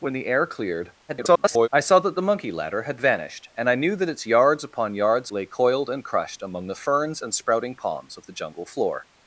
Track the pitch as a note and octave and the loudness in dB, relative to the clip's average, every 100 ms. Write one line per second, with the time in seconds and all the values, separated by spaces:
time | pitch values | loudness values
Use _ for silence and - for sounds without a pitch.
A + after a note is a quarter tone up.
0 | C#3 C3 A#2+ C3 E3+ - G2+ E2+ F2 _ | -4 -6 0 0 0 -4 -4 -4 -6 _
1 | - C#3 - F3 - A#2 A#2 D3 - F#3 | -12 -4 4 4 6 2 4 2 4 4
2 | F#3 F3 F#3 G#3 A#2+ E2 D#2 G2+ B2 B2+ | 4 -2 0 0 -2 -6 -4 -4 -6 0
3 | C3+ G2+ D2 - - - B2 B2 D#3+ G3+ | 2 2 -2 -12 -14 -2 0 2 0 0
4 | F3+ C3+ A2 A2+ C3+ D3+ C#3 - A2 G2+ | -2 -4 2 6 6 4 -4 -4 -4 2
5 | G#2 A#2+ B2 G#2 F#2+ - B2 C3+ C#3 C3+ | 2 2 0 -6 -6 2 2 2 -2 -6
6 | - G2 D#2+ - G2 F2+ F#2 F#2+ - C#3+ | -2 -2 -2 -10 -10 -8 -8 -6 -2 0
7 | D3+ D#3 A#2+ - - A2+ B2 B2+ G2+ D2 | 0 -6 -6 -4 0 0 0 -6 -6 -6
8 | - - - F#2 D#2+ D#2+ F2 - G2 C2+ | -10 -20 -16 -10 -10 -10 -10 -2 0 -2
9 | - _ | -10 _